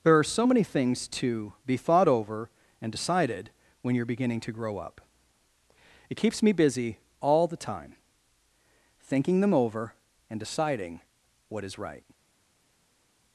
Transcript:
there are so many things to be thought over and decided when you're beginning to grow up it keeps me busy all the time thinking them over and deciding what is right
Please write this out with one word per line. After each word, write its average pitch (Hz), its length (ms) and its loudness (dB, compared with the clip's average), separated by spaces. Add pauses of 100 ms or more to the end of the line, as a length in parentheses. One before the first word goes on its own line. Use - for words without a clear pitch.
there 160 140 8
are 151 60 6
so 226 240 0
many 254 180 4
things 123 440 -2
to 110 460 -6 (120)
be 131 100 0
thought 170 320 4
over 110 420 0 (300)
and 113 100 -6
decided 117 600 -2 (320)
when 123 140 0
you're 120 100 -2
beginning 120 360 -4
to 120 100 -10
grow 110 260 -8
up - 240 -14 (1080)
it 131 60 -8
keeps - 260 0
me 208 120 6
busy 127 460 0 (200)
all 156 280 2
the 165 80 -8
time 76 400 -12 (1040)
thinking 139 380 0
them 202 140 2
over 113 400 0 (360)
and 113 80 -8
deciding 107 640 -6 (480)
what 107 160 -8
is 95 160 -12
right 78 280 -12 (1300)